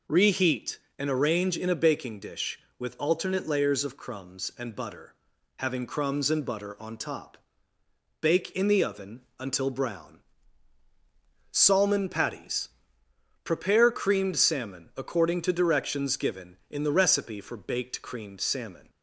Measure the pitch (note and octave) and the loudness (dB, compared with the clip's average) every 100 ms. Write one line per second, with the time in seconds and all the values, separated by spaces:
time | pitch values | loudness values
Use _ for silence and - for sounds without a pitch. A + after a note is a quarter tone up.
0 | - D#3 G#3 F#3 F3+ B2 - - _ - | 2 6 6 6 4 4 -4 -12 _ -6
1 | C#3+ C3 D3 F3 F#3 F3+ F3+ E3 D#3+ C#3+ | -2 2 2 2 0 0 -2 4 4 4
2 | B2 G#2+ F#2+ E2+ - - _ _ B2 - | -2 -8 -10 -6 -8 -8 _ _ -8 -4
3 | C#3+ E3 F#3+ F#3+ D#3 D3 C#3+ C#3 C#3+ - | 0 0 0 -2 0 0 2 2 -2 -8
4 | - G#2 F2+ F#2 - - A#2+ G#2+ A2+ E2+ | -10 -10 -12 -12 -12 -8 -8 -6 -8 -8
5 | D#2+ _ _ _ _ - C3 B2 B2 - | -18 _ _ _ _ -6 -4 -4 -4 -2
6 | C#3+ C#3+ C#3 D#3 C3+ A2 G2+ G#2 A2 A2+ | -2 0 0 -2 -2 -6 -8 -10 -10 -10
7 | D3 B2+ D2+ - _ _ _ _ _ _ | -8 -8 -10 -20 _ _ _ _ _ _
8 | _ _ D#3 F3+ - F3+ G3+ G#3 B2+ G2+ | _ _ 2 2 2 -2 2 4 2 -2
9 | G2 A#2+ _ - C3 - C3+ B2+ B2+ F#2 | -12 -14 _ -10 -6 -2 -2 0 -4 -4
10 | D2+ D#2+ _ _ _ _ _ _ _ _ | -16 -20 _ _ _ _ _ _ _ _
11 | _ _ _ _ _ - - G3 G3+ G3+ | _ _ _ _ _ 2 4 6 4 2
12 | F#3+ E3 C3+ E2+ - - - _ _ _ | 0 -2 -2 -4 -8 -8 -8 _ _ _
13 | _ _ _ _ - E3 F#3 G#3+ A#3+ A#3 | _ _ _ _ -4 -2 2 4 4 4
14 | G3 G3 F#3+ - - F#2+ G#2+ F2 E2 - | 2 2 2 2 0 0 -4 -10 -12 -12
15 | - E3+ E3 F3 F#3 F3 F3 D3 - C#3+ | -2 2 2 2 0 2 4 2 0 -4
16 | C#3 - C3+ F#2+ F2+ F2+ _ D3 D3+ D#3 | -2 0 -2 -4 -14 -20 _ -4 0 4
17 | F3+ - A#2 G#2 - A2+ - B2 B2 - | 4 2 -2 -10 -8 -10 -4 -4 -4 -10
18 | - A#2+ G#2 G2 - C3+ A2+ D#2+ B1 _ | -8 -8 -8 -6 -4 -4 -6 -12 -20 _